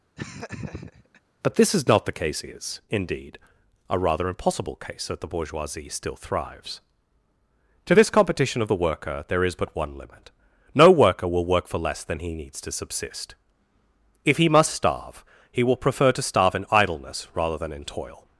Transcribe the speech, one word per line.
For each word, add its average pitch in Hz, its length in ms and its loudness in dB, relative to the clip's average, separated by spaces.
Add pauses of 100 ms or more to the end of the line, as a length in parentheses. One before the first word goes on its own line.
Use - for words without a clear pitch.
(1400)
But - 140 -2
this 226 180 4
is 151 140 0
not 107 180 4
the - 60 -6
case 76 320 -6
is, - 440 -14
indeed, 76 500 -6 (520)
a 95 80 0
rather 90 300 0
impossible 90 480 -4
case - 320 -12
that 85 120 -10
the - 60 -10
bourgeoisie 78 640 -8
still - 280 -8
thrives. - 640 -8 (1040)
To 175 80 4
this 214 180 6
competition 160 500 2
of 107 100 -2
the 104 80 2
worker 78 520 -4
there 90 160 0
is 90 100 0
but - 220 -6
one 73 200 -6
limit; - 360 -20 (420)
no 160 160 10
worker 104 380 6
will 87 180 0
work 87 220 2
for 95 100 -6
less 78 260 -4
than 85 160 -6
he 82 140 -8
needs 73 280 -12
to - 100 -10
subsist. - 640 -10 (880)
If 143 140 2
he 165 100 4
must 156 260 4
starve, - 500 -2 (280)
he 123 120 0
will 123 120 2
prefer 131 360 2
to - 100 -4
starve 95 340 2
in 95 160 -6
idleness 85 600 0
rather 82 240 -2
than 78 140 -8
in 73 120 -12
toil. - 420 -12 (140)